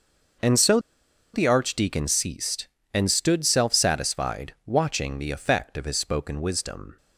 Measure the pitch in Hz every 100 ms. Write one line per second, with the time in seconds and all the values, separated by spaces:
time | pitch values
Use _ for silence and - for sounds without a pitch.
0 | _ _ _ _ 120 123 - 220 - _
1 | _ _ _ - 131 123 123 - 98 80
2 | 73 - - - - - - _ _ 104
3 | 98 - - 165 151 131 117 - 95 76
4 | 69 - 65 53 69 - - 127 160 -
5 | 69 69 73 69 - 120 - - 71 71
6 | - 76 - 71 87 87 - 50 50 -
7 | _